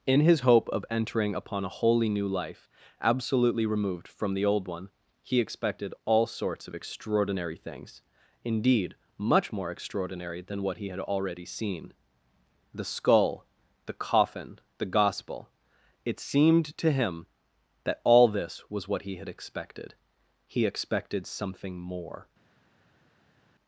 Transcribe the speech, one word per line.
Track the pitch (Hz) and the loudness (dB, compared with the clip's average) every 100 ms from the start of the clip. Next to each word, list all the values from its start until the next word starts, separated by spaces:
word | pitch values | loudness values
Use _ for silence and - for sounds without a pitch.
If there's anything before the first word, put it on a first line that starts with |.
| - | 4
In | 135 | 4
his | 156 160 | 6 6
hope | 131 120 - | 6 6 4
of | 101 - | -6 -2
entering | 113 110 113 104 | -4 -2 0 -2
upon | 90 - 101 | -4 -6 -6
a | 95 | -6
wholly | - 113 117 113 | 0 2 4 2
new | 101 101 | 0 0
life, | 95 80 87 _ _ - _ | -2 -4 -12 _ _ -20 _
absolutely | - 127 - 131 120 113 110 | 0 0 0 2 2 2 0
removed | 107 101 90 - | 0 -2 -4 -10
from | _ 101 | _ -2
the | 98 | 0
old | 101 104 92 | 2 0 -2
one, | 85 95 _ _ _ | -10 -10 _ _ _
he | - 127 | -2 0
expected | 113 - 110 - 101 - | 0 -4 -4 -4 -10 -8
all | - 110 | 2 2
sorts | 113 - 98 85 - | 2 -2 -6 -6 -10
of | |
extraordinary | 85 - - 107 104 98 95 85 82 | -12 -12 -12 -2 0 0 -2 -6 -8
things, | 82 69 - - _ _ _ _ | -12 -14 -16 -20 _ _ _ _
indeed | 120 113 120 123 85 - _ - | -4 0 4 2 0 -8 _ -6
much | 104 170 - | 2 2 2
more | 104 87 | -6 -6
extraordinary | 85 - 104 92 90 87 87 | -8 -8 -6 -4 -6 -8 -8
than | 90 101 | -8 -4
what | 95 92 | -2 -4
he | 98 | -8
had | 92 | -6
already | - 98 98 87 | -4 -2 -2 -6
seen. | 87 - 107 87 76 _ _ _ _ _ _ _ _ | -12 -6 -4 -4 -10 _ _ _ _ _ _ _ _
The | 104 | -10
skull, | 98 - - 113 90 - _ _ _ _ - | -8 -2 4 4 4 -4 _ _ _ _ -14
the | |
coffin, | - - 113 104 95 76 110 _ _ | -10 2 2 2 -2 -12 -16 _ _
the | |
Gospel, | 101 107 104 - - 65 - _ _ _ _ _ | -2 2 2 0 -10 -12 -12 _ _ _ _ _
it | 120 - | -6 -6
seemed | - 143 156 165 151 - | 0 4 6 6 2 -2
to | 165 | 0
him | 135 107 82 82 _ _ _ _ _ | 2 0 -4 -12 _ _ _ _ _
that | - - | -6 -2
all | 117 120 120 | 6 8 8
this | 104 85 - - | 4 -6 -10 -8
was | 101 95 | -8 -2
what | 95 | -4
he | 95 90 | -4 -8
had | 90 | -10
expected: | 90 - 90 82 - - - _ _ _ _ _ | -12 -10 -10 -10 -12 -14 -16 _ _ _ _ _
he | 123 | 0
expected | 107 - - 104 - 101 90 | 0 -2 -4 -4 -2 -6 -6
something | - 98 92 95 90 | -8 -8 -8 -10 -8
more. | 90 90 82 - - _ _ _ _ _ _ _ _ _ _ _ _ _ | -8 -8 -8 -12 -16 _ _ _ _ _ _ _ _ _ _ _ _ _